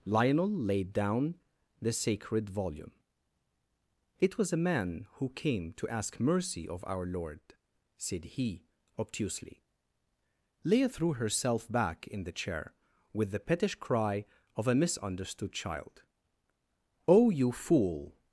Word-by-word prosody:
Lionel 130 - +4
laid 100 - -1
down 115 +11 +1 0.4
the 115 0 0
sacred 110 -1 -1
volume. 95 -6 -6 1.3
"It 185 +1 +3
was 215 -7 +1
a 170 0 +2
man 95 - 0
who 135 -1 -1
came 110 - -2
to - - -6
ask 110 -4 -4
mercy 175 - +1
of 90 +3 -9
our 95 -1 -4
Lord," 85 -4 -6 0.6
said - - -4
he, 115 -9 -4 0.3
obtusely. - - -5 1.0
Leah 255 +4 +5
threw 170 - 0
herself 115 0 0
back 110 -9 0
in 100 -3 -7
the 90 -1 -9
chair - - -5 0.4
with 105 -1 -1
the 105 - -2
pettish 175 +4 +1
cry 105 -5 0 0.3
of 110 +3 -2
a 125 - +6
misunderstood 105 - -1
child. - - -7 1.0
"Oh, 220 +6 +10
you 130 -8 +3
fool!" 90 - +1
110 Hz, 130 wpm, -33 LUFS, 95-160 Hz, 1.3 s, Oh